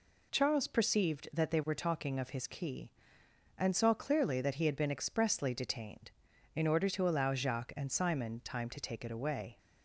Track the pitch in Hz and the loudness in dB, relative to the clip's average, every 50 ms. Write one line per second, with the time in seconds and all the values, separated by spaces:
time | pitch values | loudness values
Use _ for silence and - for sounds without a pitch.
0 | _ - _ _ _ _ - - 277 294 302 285 - - - 233 208 - - 214 | _ -20 _ _ _ _ 0 2 4 4 4 2 0 2 2 2 2 4 2 2
1 | 196 165 151 143 - - - 160 160 151 - 160 143 156 151 - - 175 165 - | 2 2 0 -2 -6 -6 0 0 0 2 2 0 2 0 -2 0 0 -2 -2 0
2 | - 143 135 135 127 - - 131 - - - - 180 151 127 123 117 - _ _ | -2 -4 -2 -2 -2 -2 -4 -6 -6 -6 -6 -6 -4 -4 -4 -6 -8 -12 _ _
3 | - - - - - _ _ _ _ - - - - 190 180 - 226 226 220 220 | -20 -20 -20 -20 -20 _ _ _ _ -20 -6 0 0 0 2 4 4 4 4 2
4 | - - 285 311 277 160 131 127 127 143 131 139 165 151 139 135 151 143 143 - | 0 2 2 2 4 2 2 2 0 0 0 2 0 0 2 2 0 0 0 -4
5 | - - - 226 226 208 - - 143 131 123 - 127 - - 127 110 107 - - | -6 -4 0 2 2 2 2 0 0 -2 0 -2 -4 -4 -4 -6 -6 -10 -12 -14
6 | - - _ _ _ _ _ _ - _ _ 151 160 156 156 160 185 196 - - | -18 -20 _ _ _ _ _ _ -20 _ _ 0 2 4 4 4 2 2 0 2
7 | 185 180 165 143 135 135 135 131 120 139 117 117 123 - - 147 139 135 - - | 2 2 4 2 2 2 0 0 0 0 -2 -2 -4 -6 -6 -6 -4 -4 0 0
8 | 185 175 165 139 120 113 113 120 - - - 123 120 117 - - - - 120 - | 0 2 2 0 -2 -2 -4 -6 -8 -6 -4 -4 -4 -4 -6 -8 -6 -6 -6 -6
9 | - 113 117 113 131 151 147 117 101 110 110 _ _ _ _ _ | -6 -6 -4 -2 -2 -2 -2 -2 -6 -8 -12 _ _ _ _ _